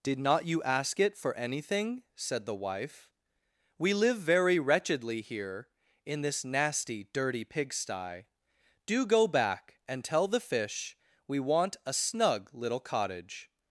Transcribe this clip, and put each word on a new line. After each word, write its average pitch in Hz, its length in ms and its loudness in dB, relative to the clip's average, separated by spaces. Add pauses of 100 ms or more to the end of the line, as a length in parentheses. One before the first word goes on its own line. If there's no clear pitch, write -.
'Did 135 140 0
not 139 280 2
you 165 180 0
ask 131 360 0
it 202 160 4
for - 200 -4
anything?' 202 640 -4 (140)
said 110 320 -6
the 110 80 -4
wife, 98 560 -6 (680)
'we 185 160 2
live 226 240 4
very 180 400 4
wretchedly 135 640 2
here, 101 480 -8 (360)
in 151 160 -4
this 143 220 -2
nasty 135 600 -2 (100)
dirty 131 300 -2
pigsty; 98 840 -6 (600)
do 240 180 0
go 220 220 6
back 120 500 0 (100)
and 127 160 -6
tell 165 240 2
the 220 120 0
fish - 580 -4 (300)
we 139 120 0
want 160 460 0
a 165 80 -4
snug 156 580 0
little 120 280 -4
cottage. 95 720 -4 (180)